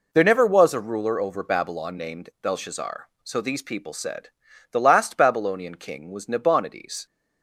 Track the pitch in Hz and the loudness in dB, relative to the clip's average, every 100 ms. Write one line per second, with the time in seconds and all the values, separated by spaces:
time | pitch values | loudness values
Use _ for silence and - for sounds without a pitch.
0 | _ 160 170 233 226 196 165 127 107 113 | _ 4 4 4 6 6 6 4 -4 -2
1 | 107 113 98 95 - 90 87 82 82 90 | -2 -2 -4 -6 -2 -2 -2 -6 -8 -8
2 | 82 82 87 _ 98 95 87 85 67 - | -10 -10 -16 _ -4 -4 -6 -10 -10 -10
3 | - _ - 123 113 139 - 107 78 - | -16 _ -6 -4 -4 -8 -8 -10 -8 -10
4 | - - - _ _ - _ 120 131 180 | -8 -10 -14 _ _ -20 _ 2 6 6
5 | - - 135 117 101 95 87 87 - 71 | 2 2 2 2 -4 -6 -10 -12 -14 -14
6 | 80 98 104 117 165 156 85 - - - | -12 -12 -6 0 2 2 -2 -14 -14 -14
7 | - _ _ _ | -14 _ _ _